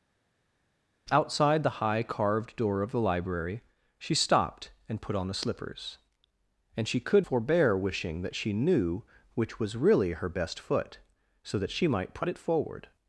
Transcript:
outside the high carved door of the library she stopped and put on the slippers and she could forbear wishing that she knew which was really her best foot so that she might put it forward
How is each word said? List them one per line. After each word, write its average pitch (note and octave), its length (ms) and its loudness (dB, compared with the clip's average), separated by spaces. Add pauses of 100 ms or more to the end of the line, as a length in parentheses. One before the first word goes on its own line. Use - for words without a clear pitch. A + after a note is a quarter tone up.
(1080)
outside D3 540 2
the C#3 160 -2
high A2 220 2
carved A2 540 0
door G2+ 260 0
of G#2+ 100 -2
the B2+ 80 0
library F2+ 640 0 (360)
she - 160 -4
stopped - 580 0 (180)
and A2 120 -4
put G2+ 140 -4
on F#2 120 0
the F#2+ 120 -6
slippers - 580 -6 (800)
and A2+ 100 -2
she B2+ 140 0
could G3+ 260 4
forbear C3 560 2
wishing F#2 460 -2
that - 140 -6
she - 160 -2
knew G#2+ 520 2 (300)
which - 260 -4
was G#2+ 160 -2
really B2+ 360 4
her F2+ 160 -4
best F2 300 -4
foot - 400 -4 (460)
so - 140 -4
that F#2+ 120 -2
she - 160 0
might G#2 280 0
put E3+ 160 -2
it F3 80 -8
forward - 500 -4 (220)